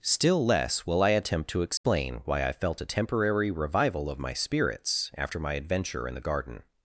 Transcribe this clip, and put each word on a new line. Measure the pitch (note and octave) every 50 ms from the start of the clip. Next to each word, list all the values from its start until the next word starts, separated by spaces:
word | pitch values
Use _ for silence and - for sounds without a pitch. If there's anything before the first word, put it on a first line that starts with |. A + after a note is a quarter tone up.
| -
Still | - - - - E3 F#3 E3+ B2
less | A#2 A2 D#2 B1 - - - -
will | - E2+ F2+ F#2+
I | G2+
attempt | G#2+ G#2+ G2+ - - D#2+ D2+ -
to | - F#2
explain | F2 - - - _ C3+ G#2 D#2 C2+ B1+ B1 A#1 B1+
why | C#2+ D2 C#2+ C2+
I | C2 C2+
felt | _ - F2 D#2 -
a | D2+
temporary | - - G#2+ G#2+ - B2 A2+ G#2+ G#2 G#2 G#2 G#2 G#2
revival | F#2 D#2+ D#2 D2+ D#2 G2+ C#3+ C3+ F2+ D#2 D2 D2
of | C#2 C#2
my | C2+ C2
spirits | C2 - - - - D3+ B2+ C2+ G1+ - _ - - - - - - -
after | C#2+ - - E2+
my | D#2 C#2+ D2
adventure | C#2+ C#2+ E2+ F#2 F#2 F#2 - - B1+ A#1+
in | B1+
the | B1+ B1+
garden. | - D#2 D2+ C#2 B1+ B1 A#1 G1+ - _ _ _